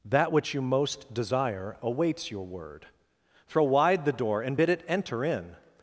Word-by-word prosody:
That 140 +9 +3
which 150 -1 +1
you 140 - -2
most 135 0 -1
desire 115 -4 -2
awaits 160 +6 -2
your 95 -3 -9
word; 90 -4 -14 0.6
Throw 160 - +2
wide 145 +6 +4
the 145 - +2
door 105 -5 -1
and 130 +4 -4
bid 165 +3 +4
it 175 -1 +1
enter 170 -8 -2
in. 85 - -4
135 Hz, 175 wpm, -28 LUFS, 110-160 Hz, 0.6 s, wide